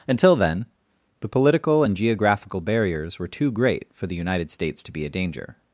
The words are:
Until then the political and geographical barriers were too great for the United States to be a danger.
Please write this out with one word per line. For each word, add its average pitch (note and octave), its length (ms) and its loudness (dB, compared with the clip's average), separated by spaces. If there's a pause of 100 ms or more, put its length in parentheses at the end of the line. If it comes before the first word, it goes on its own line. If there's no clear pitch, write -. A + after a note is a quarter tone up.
Until E3 280 6
then F#2 300 0 (540)
the A2 100 -8
political D3+ 540 2
and G#2+ 120 2
geographical G2+ 680 0
barriers F2 580 -2
were F2 80 -6
too C#3+ 240 -2
great A2+ 400 0
for - 140 -8
the F2 100 -6
United F2 340 -2
States - 340 -6
to - 80 -14
be D2+ 120 -6
a D2 60 -6
danger. F2 480 -6 (160)